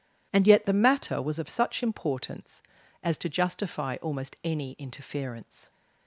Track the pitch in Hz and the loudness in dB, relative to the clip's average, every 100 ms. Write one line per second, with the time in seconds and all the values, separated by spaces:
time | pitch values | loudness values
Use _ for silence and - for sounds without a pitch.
0 | _ _ _ 202 196 208 - 196 233 277 | _ _ _ 4 8 6 6 4 4 4
1 | - 131 135 151 - - 233 - 233 - | 0 -2 -2 -2 -4 0 0 0 -2 -2
2 | 160 131 - - - - _ _ _ _ | -2 -2 -4 -8 -12 -20 _ _ _ _
3 | 165 156 170 160 180 - 190 - 139 123 | -4 -2 -2 0 0 0 -6 -4 -4 -4
4 | 160 139 131 - 170 156 135 131 139 - | -4 -4 -6 -6 -4 -2 -4 -8 -10 -12
5 | - 147 135 117 - - - _ _ _ | -8 -6 -4 -8 -12 -20 -20 _ _ _